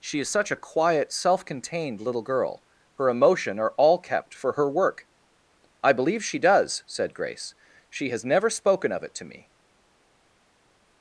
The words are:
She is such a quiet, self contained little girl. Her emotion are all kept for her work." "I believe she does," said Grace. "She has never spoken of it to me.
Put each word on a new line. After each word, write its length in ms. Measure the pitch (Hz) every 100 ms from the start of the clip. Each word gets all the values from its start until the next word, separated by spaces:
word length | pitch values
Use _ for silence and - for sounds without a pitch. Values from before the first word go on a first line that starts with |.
She 160 | - 151
is 80 | 127
such 220 | 208 208
a 60 |
quiet, 580 | 143 - 165 165 160 -
self 320 | - 175 185
contained 560 | - 139 - 170 151 104
little 220 | 110 120
girl. 400 | 110 131 90 - _ _ _
Her 120 | - 135
emotion 520 | 120 143 185 - 101
are 160 | 110 -
all 220 | 147 180
kept 340 | - 98 -
for 200 | - 131
her 140 | 143 143
work." 400 | 147 190 - _ _ _ _ _ _ _ _
"I 100 | 131
believe 300 | 123 139 220
she 160 | - 151
does," 440 | 165 190 85 - -
said 260 | - 87
Grace. 400 | - 67 - - _ _ _ _
"She 220 | - 139
has 160 | 110
never 240 | 123 165 220
spoken 420 | - 202 185 131
of 120 | 90
it 100 | 76
to 120 | -
me. 260 | 80 - _ _ _ _ _ _ _ _ _ _ _ _ _ _ _ _